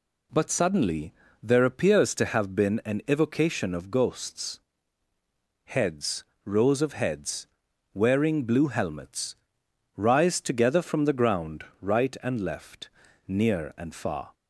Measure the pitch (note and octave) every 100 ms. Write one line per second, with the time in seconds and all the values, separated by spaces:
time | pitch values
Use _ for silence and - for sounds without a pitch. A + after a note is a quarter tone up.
0 | _ _ _ D3 D#3 - F3 G3+ G2+ D#2+
1 | D#2 _ _ _ A2 B2 B2+ - F#3 G#3
2 | B2 - A2+ A#2 G2 F#2+ G2+ A2 - G#2
3 | - C#3+ D3+ - D#3+ - F#2+ F2 F#2+ B2+
4 | A2+ - - - - - _ _ _ _
5 | _ _ _ _ _ _ _ C3+ G2 D2+
6 | - - - _ - G#2 B2+ C3+ D3+ G#2+
7 | G2+ D2 D2 - - _ _ _ _ F#2+
8 | A2+ C3+ D#3 D#3 A2+ A#2+ D3+ A#2 F#2 D2+
9 | C2 - - - _ _ _ _ _ -
10 | G#2+ C3+ F3 - - B2 A#2+ E3 - D#3
11 | D3 C3+ A#2 F#2 D#2+ D#2 - _ F#2+ A2
12 | C3 - B2+ B2 F2+ D#2 - - - _
13 | _ _ - G2 A2+ F#2 D2+ - E2+ -
14 | F2+ D2 - _